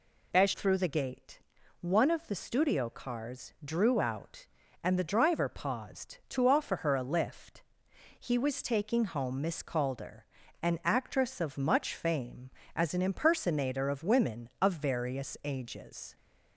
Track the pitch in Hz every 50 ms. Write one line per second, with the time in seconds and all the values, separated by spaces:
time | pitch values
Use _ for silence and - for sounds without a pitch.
0 | _ _ _ _ _ _ - 180 196 196 - - - 196 190 180 185 156 - 156
1 | 135 131 127 - _ - - - _ _ _ _ - - - _ - 175 180 208
2 | 254 311 339 311 - - 202 - - - - 254 311 311 202 139 123 117 - -
3 | - 135 120 113 113 117 127 127 - - _ _ 147 139 156 170 202 240 262 208
4 | 139 120 110 104 - - - - - _ _ _ _ _ - - - 185 185 180
5 | 180 156 196 220 269 339 339 196 147 123 - - - 143 127 113 107 - - -
6 | - - - - _ _ - - 247 247 277 302 285 - 196 - - 147 139 131
7 | 127 127 156 170 143 131 - - - - _ - - _ _ _ _ _ - -
8 | - - - _ - - 240 247 247 294 277 - - - 240 208 208 - 233 233
9 | 233 180 - 147 135 127 127 131 147 165 - - - - - 160 143 135 127 -
10 | 95 - - 113 - _ _ - - - - _ - 170 165 - - 170 190 254
11 | - - - 269 262 240 - - 175 147 - 143 135 151 208 285 - - - -
12 | - 165 165 147 120 120 120 120 127 127 - - - - - 139 127 - - 180
13 | 180 190 185 - - 320 339 - - 180 156 147 135 131 123 135 135 139 143 135
14 | 160 180 233 269 202 123 107 117 120 - _ _ 180 202 180 151 139 143 127 123
15 | 123 123 127 135 135 - - - - 147 139 131 123 - - 101 - - - -
16 | - - - _ _ _ _ _ _ _ _